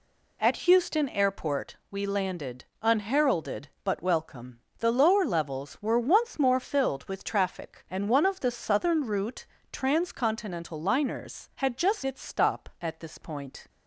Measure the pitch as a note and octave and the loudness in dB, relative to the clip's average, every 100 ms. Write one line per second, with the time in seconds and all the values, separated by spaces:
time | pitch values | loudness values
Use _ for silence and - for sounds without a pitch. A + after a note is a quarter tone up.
0 | _ _ _ _ A3 C4 - F4+ - D#4 | _ _ _ _ 0 2 6 6 4 -2
1 | C#4+ G3 G3+ G3 D3+ C#3+ - - _ G3 | -2 0 0 0 -2 -2 -4 -16 _ -4
2 | G3+ G3 F#3+ F3+ C3+ D3+ - _ A3 A3 | -2 0 -2 -4 -6 -10 -16 _ 0 0
3 | G3+ C#4 D4+ F3 D3 A2+ C#3+ _ - - | 2 2 2 2 -2 -8 -8 _ -4 0
4 | F3+ E3 - C3 B2 A#2 _ _ A#3 A#3+ | 2 0 0 -12 -12 -14 _ _ 0 4
5 | D#4 G4+ D#4+ E3+ C#3+ C3+ C#3+ - G#3+ A#3 | 4 4 2 0 0 -4 -6 -6 0 0
6 | A#3 G4+ A#4 - C4 B3+ - C#4+ A3 C#3 | 4 2 2 0 2 2 0 0 0 -2
7 | - F#3+ - G#3+ F#3 - - - _ F#3 | -6 -8 -2 0 0 -2 -16 -18 _ -6
8 | G3+ B3+ F#4 F#4 B3 A#3+ - G#3 F4 E4 | 2 2 2 0 -4 -4 0 0 2 0
9 | B3 G3+ G#3 - - _ _ - C4 G3 | 0 -2 -2 -8 -20 _ _ -4 0 0
10 | F4 - A3+ A3 G#3+ F3 E3+ D#3 E3+ C4 | -2 -2 -2 -2 -6 -6 -6 -4 0 0
11 | C4+ C3+ - - - - C4+ A#3+ F4 G#4+ | 0 -4 -8 -14 -18 -4 -2 2 0 0
12 | C4+ C4 - - D3+ A2+ - _ E3 - | -4 -6 -8 0 0 0 -12 _ -6 -6
13 | D#3 - - D3 C#3 - - _ | -14 -12 -8 -8 -8 -14 -20 _